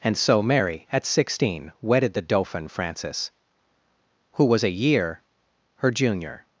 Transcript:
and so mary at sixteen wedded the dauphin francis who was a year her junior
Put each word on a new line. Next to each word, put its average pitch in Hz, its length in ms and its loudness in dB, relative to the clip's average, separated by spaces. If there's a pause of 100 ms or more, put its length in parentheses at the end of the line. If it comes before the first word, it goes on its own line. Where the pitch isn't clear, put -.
and 107 140 2
so 113 240 4
mary 104 500 0
at 135 140 -2
sixteen 90 640 -2 (100)
wedded 120 320 2
the 104 80 -2
dauphin 92 460 -2
francis - 640 -6 (1000)
who 151 120 4
was 113 180 4
a 104 80 0
year 98 500 0 (560)
her 131 140 2
junior 110 540 -2 (140)